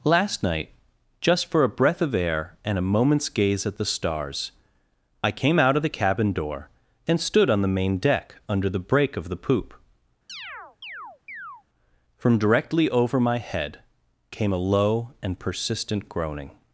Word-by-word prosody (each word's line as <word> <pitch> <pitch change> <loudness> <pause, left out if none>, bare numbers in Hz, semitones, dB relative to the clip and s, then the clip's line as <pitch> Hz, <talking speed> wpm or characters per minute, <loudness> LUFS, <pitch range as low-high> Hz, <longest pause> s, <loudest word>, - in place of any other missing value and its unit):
Last 170 +6 +3
night, 80 -6 -2 0.5
just 175 0 +2
for 160 -2 +4
a - - +4
breath 165 +8 +2
of 150 -8 0
air 80 -1 -2
and 105 -3 -1
a 90 - -1
moment's 145 +9 +3
gaze 100 -2 0
at - - -6
the 105 - -3
stars, 75 -7 -3 0.7
I - - +3
came 150 +6 +2
out 135 +3 +5
of 150 - 0
the 160 - -2
cabin 100 0 +1
door 75 -3 -6 0.4
and 165 0 +2
stood 200 +4 +4
on 105 - +3
the 95 -1 0
main 95 0 0
deck - - 0
under 100 -2 0
the 95 +1 -2
break 135 +9 +1
of 85 - -7
the 90 - -4
poop. 85 - -2 2.4
From 120 -2 +4
directly 115 +9 +3
over 120 +2 +2
my 120 0 +2
head 115 - -6 0.5
came 105 -3 -2
a 90 - -1
low 105 +7 +1
and 95 -3 -5
persistent 100 +2 -3
groaning. 75 -4 -6
105 Hz, 160 wpm, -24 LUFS, 95-135 Hz, 2.4 s, out